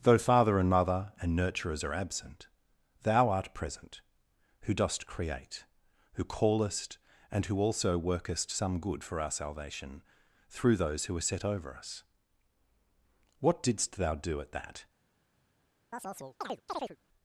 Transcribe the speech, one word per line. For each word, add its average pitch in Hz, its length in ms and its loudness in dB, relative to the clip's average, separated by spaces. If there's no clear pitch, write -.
Though 120 140 10
father 110 400 6
and 92 100 6
mother 92 540 4
and 85 160 2
nurturers 87 460 -2
are 73 100 -4
absent, - 540 -8
thou 117 260 4
art 95 260 0
present, - 460 -8
who 104 120 -2
dost 95 320 0
create, - 600 -8
who - 100 -4
callest, - 760 0
and 101 140 0
who 98 160 -2
also 104 380 2
workest 85 520 -2
some 92 300 -2
good 82 240 -4
for 85 160 -6
our 76 140 -4
salvation, 73 720 -10
through 117 280 4
those 78 300 0
who 87 100 -4
are 82 120 -2
set 95 160 -4
over 85 320 -4
us. - 280 -16
What 170 200 2
didst - 360 -2
thou 80 180 0
do 73 260 -4
at 69 120 -14
that - 320 -10